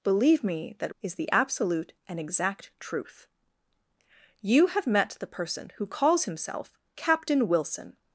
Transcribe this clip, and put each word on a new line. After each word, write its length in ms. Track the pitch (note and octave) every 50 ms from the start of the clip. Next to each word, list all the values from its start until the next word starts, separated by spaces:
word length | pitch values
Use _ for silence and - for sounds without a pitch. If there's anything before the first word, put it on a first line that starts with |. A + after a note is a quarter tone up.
| _
Believe 400 | G#3 F#3+ G3 A#3+ D4+ D#4+ C#4+ -
me 320 | G3 E3+ D#3+ D#3+ - C#3 _
that 160 | D#3+ D#3+ - _
is 140 | - F#3 -
the 160 | - D#3 -
absolute 640 | - G3+ C4 - - - A3 F3+ F3 D#3+ D#3+ - _ _ _ -
and 100 | F3+ E3
exact 540 | D#3 D3+ F3 - F3 G3 G3 - - - _ _
truth. 480 | - - - D3 - - - - - _ _ _ _ _ _ _ _ _ _ _ _ _ _ _ _ _ _ _ _ _ _ _
"You 260 | - G3 A#3 C#4 F4 F4+
have 180 | - G4+ G4+ B3
met 280 | G#3 G3+ - G#3+ - _
the 80 | G#3 -
person 420 | - - F3 E3 - - - - -
who 100 | - G#3
calls 380 | G3 - - C#4 D4+ F4 E4+ -
himself 520 | G3+ D#3+ D#3 - - - - - - _ _ _ _ _
Captain 500 | - - E4 D#4+ D#4 - - D4 C#4 A#3+
Wilson. 500 | E3 E3+ E3 D3+ - - - - F2 - _ _ _